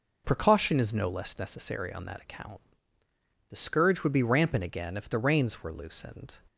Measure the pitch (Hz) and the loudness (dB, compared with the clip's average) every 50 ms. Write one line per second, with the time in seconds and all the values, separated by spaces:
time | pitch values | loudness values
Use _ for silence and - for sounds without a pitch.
0 | _ _ _ _ _ - 135 - - 208 214 202 - - 165 135 120 101 110 104 | _ _ _ _ _ 0 0 4 6 6 6 6 6 2 4 4 2 2 0 0
1 | 98 90 92 92 95 - - - 95 - - - - - 113 110 92 90 92 90 | 0 0 -2 -4 -6 -6 -6 -6 -6 -8 -6 -8 -6 -6 -4 -4 -6 -6 -6 -8
2 | 90 90 95 - - - - - - 107 101 - _ _ _ _ _ _ _ _ | -8 -8 -10 -12 -14 -16 -14 -12 -12 -12 -12 -16 _ _ _ _ _ _ _ _
3 | _ _ _ _ _ _ _ _ _ _ - - - - - 151 165 190 185 - | _ _ _ _ _ _ _ _ _ _ -4 -2 -2 0 2 4 4 4 2 2
4 | - 156 135 139 123 113 117 - 165 160 - 110 87 85 - 85 87 85 92 104 | 0 2 2 2 4 4 4 4 4 2 2 -2 -2 -2 -6 -6 -6 -4 -6 -8
5 | - - - 113 113 139 156 156 131 110 - - - 82 82 82 78 80 - - | -6 -4 -4 0 2 2 4 4 2 2 -2 -6 -8 -10 -8 -8 -10 -8 -8 -8
6 | - - - - - - - - _ _ _ | -8 -10 -14 -14 -10 -10 -12 -12 _ _ _